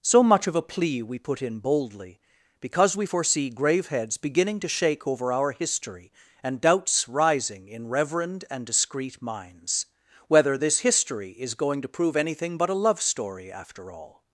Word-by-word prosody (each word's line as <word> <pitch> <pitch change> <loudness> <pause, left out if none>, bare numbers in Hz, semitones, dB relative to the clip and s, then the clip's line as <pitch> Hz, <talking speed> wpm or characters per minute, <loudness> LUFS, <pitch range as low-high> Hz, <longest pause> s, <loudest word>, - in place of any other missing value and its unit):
So 245 +1 +7
much 205 -3 +5
of 180 - -2
a 165 - +1
plea 155 -10 -3
we 125 +2 -9
put 140 -1 -6
in 115 -3 -6
boldly, 110 -9 -3 0.4
because 185 +9 +2
we 210 - -1
foresee 160 -7 +1
grave 150 +9 +1
heads 110 0 -3
beginning 180 +10 0
to 180 - -5
shake 155 -3 0
over 125 -2 -3
our 135 +3 0
history, 95 - -5 0.3
and 130 -1 -6
doubts 170 +3 +4
rising 125 -8 0
in 115 +2 -13
reverend 170 +8 -3
and 130 -3 -8
discreet 130 +3 0
minds 90 -7 -4 0.4
whether 150 -3 +6
this 150 +2 +3
history 105 - +2
is 125 -3 -6
going 140 +1 -2
to 130 - -8
prove 165 0 -2
anything 160 +2 -2
but 175 +2 0
a - - 0
love 210 +2 +1
story, 95 -1 -2
after - - -15
all. - - -18
140 Hz, 175 wpm, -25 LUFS, 120-170 Hz, 0.4 s, So